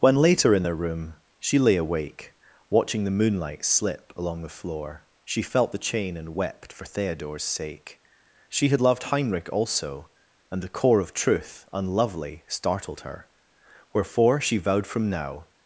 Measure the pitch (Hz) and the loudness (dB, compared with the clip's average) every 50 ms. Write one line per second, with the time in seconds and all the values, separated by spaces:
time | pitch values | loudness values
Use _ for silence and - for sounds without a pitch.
0 | - 135 135 139 151 170 180 175 - 127 107 95 90 87 85 78 85 85 82 82 | 8 6 6 6 6 6 4 6 6 6 6 6 4 0 -2 -2 -4 -4 -4 -4
1 | 82 80 80 _ _ _ _ _ - - - 139 131 117 98 87 82 80 85 80 | -6 -8 -12 _ _ _ _ _ -4 0 2 4 4 4 4 4 2 0 -2 -4
2 | 76 71 - - - - _ _ _ - _ _ _ _ 101 113 - - - 107 | -4 -6 -12 -18 -20 -20 _ _ _ -20 _ _ _ _ 2 2 2 2 -2 -2
3 | 101 98 95 101 110 113 104 92 80 73 76 - - - - - 107 98 76 - | -2 0 2 2 2 2 2 0 -4 -6 -8 -8 -4 -2 -2 0 -2 -2 -6 -6
4 | _ _ - - 90 85 85 85 82 78 - - - 87 80 78 76 73 76 78 | _ _ -10 -6 -6 -6 -4 -6 -10 -12 -12 -10 -10 -8 -6 -6 -8 -8 -12 -14
5 | _ _ _ _ _ - - 120 104 - - 131 120 - - 98 - - - 113 | _ _ _ _ _ -6 -4 -4 -4 0 0 0 0 0 -2 -6 -6 -4 -4 -4
6 | 101 92 85 82 80 80 80 90 95 85 - _ - - - - - - - 101 | -4 -4 -6 -8 -10 -8 -4 -4 -4 -4 -6 _ -20 -20 -16 -16 -16 -8 -6 -4
7 | 101 92 85 73 76 76 76 76 - - - - 80 76 73 - _ - - _ | -4 -4 -4 -6 -8 -10 -8 -8 -6 -6 -6 -6 -6 -8 -10 -14 _ -20 -20 _
8 | _ _ _ _ _ _ _ _ _ _ - - 143 139 139 135 123 127 127 - | _ _ _ _ _ _ _ _ _ _ -2 0 2 2 4 4 4 4 4 2
9 | - - 143 143 143 117 95 87 - - - 104 117 - - - - 71 69 71 | 0 -2 0 0 0 0 -2 -2 -4 -2 -2 -2 -2 0 -2 -4 -4 -6 -8 -10
10 | 76 _ _ _ _ _ _ _ _ _ 92 92 90 90 - - - 131 117 101 | -14 _ _ _ _ _ _ _ _ _ -6 -6 -6 -6 -4 2 4 6 6 6
11 | 90 - - - - 135 107 82 - - - - - _ - 98 95 92 92 104 | 4 0 -6 -2 2 2 2 2 0 -8 -18 -20 -20 _ -6 -6 -4 -2 0 0
12 | 120 113 95 82 76 73 76 76 _ - - - - 90 90 98 - - 78 - | 0 0 -2 -8 -8 -10 -10 -14 _ -12 -12 -4 -2 -2 -2 -2 -4 -10 -12 -12
13 | - 69 71 - - _ _ _ _ _ _ _ _ _ - - _ _ _ 107 | -12 -12 -12 -14 -16 _ _ _ _ _ _ _ _ _ -20 -20 _ _ _ -2
14 | 98 - - 120 117 117 135 147 131 - 120 104 82 101 95 104 98 - - 117 | -2 0 2 4 6 6 6 4 0 0 -2 0 2 2 2 2 0 -2 -4 -2
15 | 110 104 95 82 73 69 67 76 85 _ _ _ _ | 0 0 -2 -2 -4 -6 -8 -12 -16 _ _ _ _